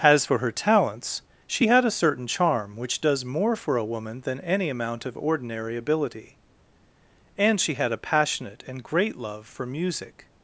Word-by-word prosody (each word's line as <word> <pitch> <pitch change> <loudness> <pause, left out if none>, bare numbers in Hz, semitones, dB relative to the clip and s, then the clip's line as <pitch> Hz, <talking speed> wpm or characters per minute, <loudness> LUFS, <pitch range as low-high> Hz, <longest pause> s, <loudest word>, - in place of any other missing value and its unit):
As 150 -3 +8
for - - +1
her 120 -2 -2
talents, 215 0 +2 0.2
she 240 - +2
had 250 +1 +7
a - - +3
certain 145 - +1
charm 115 - +1
which 120 +2 -3
does 140 -4 +2
more 195 - 0
for 145 - -2
a 115 - 0
woman 115 +2 -7
than 130 +1 -4
any 185 -1 0
amount 115 -2 -4
of 130 - -7
ordinary 120 -7 -3
ability; 125 -3 -3 1.0
and 205 -1 +4
she 155 - +2
had 120 -4 0
a - - -5
passionate 150 -9 0
and 130 -1 -10
great 185 - 0
love 105 0 -9
for 130 - -8
music. 165 +7 -5
135 Hz, 180 wpm, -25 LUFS, 115-170 Hz, 1.0 s, As